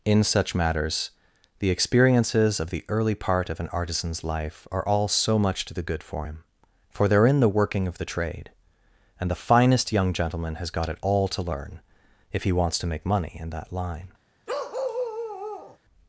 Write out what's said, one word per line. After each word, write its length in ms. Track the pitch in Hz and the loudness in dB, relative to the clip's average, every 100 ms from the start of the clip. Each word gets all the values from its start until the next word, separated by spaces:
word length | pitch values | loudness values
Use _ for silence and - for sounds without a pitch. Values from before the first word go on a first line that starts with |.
In 200 | - 107 | 4 2
such 320 | 104 104 92 | 4 2 2
matters 560 | 90 82 80 78 - - _ _ _ _ _ | 0 0 0 -2 -4 -6 _ _ _ _ _
the 100 | 98 | -2
experiences 880 | 87 - 120 127 123 113 113 110 101 | 0 2 6 6 6 4 4 2 2
of 120 | 90 | -4
the 120 | 87 - | -6 -4
early 240 | 107 110 | -2 0
part 380 | 101 - 92 87 | -2 0 0 0
of 80 | 82 | -4
an 100 | 82 | -4
artisan's 520 | 87 85 82 85 80 | -4 -4 -4 -4 -6
life 440 | 80 80 78 - - | -4 -4 -4 -8 -6
are 120 | 92 - | -4 0
all 200 | 104 104 | 0 2
so 300 | - - 110 | 0 2 2
much 260 | 101 90 | 2 0
to 100 | - | -6
the 80 | 90 | -6
good 180 | 85 78 | -6 -6
for 240 | - 78 | -6 -8
him, 220 | 76 78 _ _ _ _ _ | -8 -12 _ _ _ _ _
for 200 | - 101 | 0 4
they're 180 | 101 120 | 6 6
in 140 | 143 | 6
the 80 | 117 | 4
working 360 | 104 104 101 | 4 0 0
of 120 | 92 - | -2 -4
the 80 | |
trade, 440 | 85 - 85 80 - _ _ _ _ _ _ _ | -6 -4 -4 -6 -14 _ _ _ _ _ _ _
and 120 | 92 | -4
the 140 | 87 | -4
finest 460 | - 117 127 127 - | 4 6 6 4 2
young 220 | 107 92 | 0 0
gentleman 440 | 87 85 82 82 80 | 0 -2 -2 -6 -6
has 120 | 85 | -6
got 220 | 87 82 | -4 -4
it 80 | 80 | -2
all 260 | 95 101 98 | 0 0 0
to 120 | - | -2
learn, 420 | 87 71 71 85 _ _ _ _ _ | -4 -6 -8 -14 _ _ _ _ _
if 100 | - | -4
he 80 | 98 | 0
wants 260 | 90 85 - | 2 0 0
to 80 | 87 | -4
make 180 | 78 92 | -4 -2
money 320 | 101 80 - | -2 -2 -8
in 100 | 82 | -8
that 220 | 80 - | -10 -8
line. 360 | 90 90 82 92 _ _ _ - 571 - 466 523 453 480 440 453 392 415 392 302 - _ _ | -6 -6 -8 -14 _ _ _ -8 -8 -6 -6 -4 -4 -6 -6 -10 -10 -10 -12 -16 -20 _ _